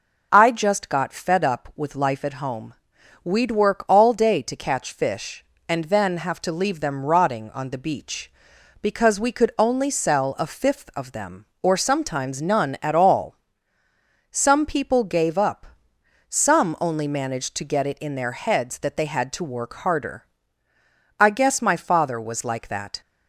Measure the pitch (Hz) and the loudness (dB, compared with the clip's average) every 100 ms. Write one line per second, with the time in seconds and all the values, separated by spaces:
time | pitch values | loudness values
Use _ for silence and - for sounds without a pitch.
0 | _ _ _ 196 233 226 208 196 - 139 | _ _ _ 8 8 4 0 -2 -2 -2
1 | 131 - - 185 151 120 - - 147 135 | -2 -6 0 2 2 -2 -8 -8 -8 -2
2 | 139 139 143 135 143 113 113 _ _ _ | -2 -2 -6 -6 -8 -8 -12 _ _ _
3 | _ _ 175 214 247 214 202 190 - 196 | _ _ -2 -2 0 2 2 0 4 6
4 | 233 208 220 180 - - - 131 - - | 6 4 2 2 -4 -8 -4 -4 -4 -4
5 | 135 98 - - _ _ - 170 156 208 | -4 -4 -10 -16 _ _ -6 -6 0 0
6 | 196 170 175 165 - 165 202 165 147 139 | 2 -2 -6 -6 -6 -2 -4 -2 -4 -4
7 | 139 170 170 117 110 127 131 131 156 139 | 2 4 4 0 -10 -10 -10 -8 -8 -8
8 | - - - _ _ _ _ _ 208 - | -8 -12 -14 _ _ _ _ _ -6 2
9 | 226 196 240 - 226 - 220 262 277 - | 2 2 -4 0 0 2 0 2 -2 -2
10 | 175 147 135 - 160 - 262 277 - - | 0 0 0 -4 -8 -2 -2 -2 -10 -12
11 | 131 113 95 92 _ _ 180 190 - 294 | -10 -10 -12 -14 _ _ 0 2 0 -2
12 | 311 151 131 135 165 214 143 135 151 156 | -2 -4 -6 -6 -2 0 0 -4 0 4
13 | 190 123 87 _ _ _ _ _ _ _ | 6 4 -2 _ _ _ _ _ _ _
14 | _ _ _ - 277 285 302 285 269 254 | _ _ _ -2 2 4 2 -4 0 0
15 | 190 170 165 160 202 - - _ _ _ | 0 0 0 0 -2 -4 -18 _ _ _
16 | _ _ _ - - 311 175 156 170 156 | _ _ _ -2 2 4 2 -2 -2 -2
17 | 147 143 135 131 - - 147 143 139 - | -2 -4 -4 -6 -8 -10 -4 -2 -2 -6
18 | 147 135 123 123 - 180 127 - 147 - | -8 -6 -6 -6 -2 -2 -2 -6 -6 -4
19 | 156 143 127 - 165 123 117 - 190 160 | -4 -4 -6 -6 -8 -8 -10 -6 -2 -2
20 | 120 69 _ _ _ _ _ _ _ _ | -4 -14 _ _ _ _ _ _ _ _
21 | _ _ 214 208 269 - 220 170 - 175 | _ _ 4 6 2 2 0 -2 2 2
22 | 143 117 110 113 123 117 - 101 101 - | 2 -4 -6 -6 -6 -6 -6 -10 -8 -16
23 | _ _ | _ _